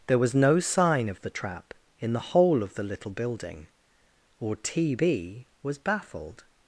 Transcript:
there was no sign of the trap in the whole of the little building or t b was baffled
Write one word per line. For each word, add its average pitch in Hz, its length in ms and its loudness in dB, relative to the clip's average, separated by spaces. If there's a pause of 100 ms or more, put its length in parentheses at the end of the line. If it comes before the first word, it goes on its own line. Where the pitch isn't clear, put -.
there 131 120 4
was 120 140 2
no 139 260 6
sign 160 500 2
of 95 120 -10
the - 80 -8
trap - 440 -10 (260)
in 117 140 -2
the 117 60 -2
whole 175 440 4
of 98 120 -10
the 107 80 -6
little 101 280 -8
building 95 560 -8 (720)
or 107 160 -4
t 160 400 -2
b 113 540 -2 (160)
was 143 160 -6
baffled 131 680 -6 (220)